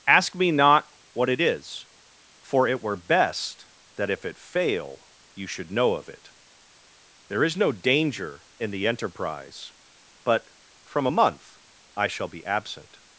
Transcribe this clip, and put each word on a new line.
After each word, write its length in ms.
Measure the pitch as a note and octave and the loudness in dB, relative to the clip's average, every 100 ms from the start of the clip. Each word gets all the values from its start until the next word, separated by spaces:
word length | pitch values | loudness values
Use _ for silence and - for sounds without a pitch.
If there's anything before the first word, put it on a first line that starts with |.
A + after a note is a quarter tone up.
| - | 6
Ask 280 | D#3+ F#3 | 4 4
me 160 | F3+ F3+ | 0 0
not 360 | D3 C#3+ D3 - - _ | 4 6 6 2 -20 _
what 160 | A#2 B2+ | -2 0
it 100 | B2+ | 2
is, 480 | E3 D#2+ C#2 - - - - _ _ - | 0 -2 -8 -16 -18 -20 -20 _ _ -20
for 260 | - C3+ B2 | -2 2 2
it 140 | B2+ | 0
were 140 | G#2+ | -4
best 720 | G2 - F3 A2 - - - - - - | -6 0 2 2 0 -10 -12 -20 -20 -18
that 140 | - G2+ | -6 -2
if 160 | F#2+ | -2
it 120 | F#2 - | -4 -12
fail 720 | - F3+ E3+ F#2 C#2+ C2+ - _ - | -6 -2 0 -2 -6 -14 -20 _ -20
you 120 | - F#2+ | -12 -10
should 240 | - E2 | -10 -4
know 240 | G#2+ B2 | 2 2
of 140 | E2 - | 0 -6
it. 220 | - - - - - - - - - - _ _ | -20 -20 -20 -20 -20 -20 -20 -20 -20 -20 _ _
There 160 | G2+ | -2
is 120 | D#3+ | 0
no 160 | E3 F#3+ | 2 -2
danger 720 | G#2+ B2 C#3+ D#3 G2+ E2 C#2+ - - | 0 2 2 0 -4 -10 -12 -20 -8
in 120 | A2 | -6
the 160 | G2+ G2+ | -2 -2
enterprise, 880 | A#2 G#2 F2 F2 D2 C2+ - - - - - - - | -2 -6 -4 -6 -6 -12 -18 -20 -20 -20 -20 -20 -6
but 240 | - A2+ - - - - | 0 0 0 -20 -20 -20
from 200 | - D3 | -6 -2
a 60 | C3 | 0
month 480 | F3+ E3+ D#2+ - - - _ _ - | 4 2 0 -20 -20 -20 _ _ -4
I 120 | G2+ | -2
shall 200 | - F#2 | -2 -8
be 160 | E2+ | -8
absent. 560 | F#2+ G#2 G#2+ - D2 - - | -4 -4 -4 -16 -18 -20 -20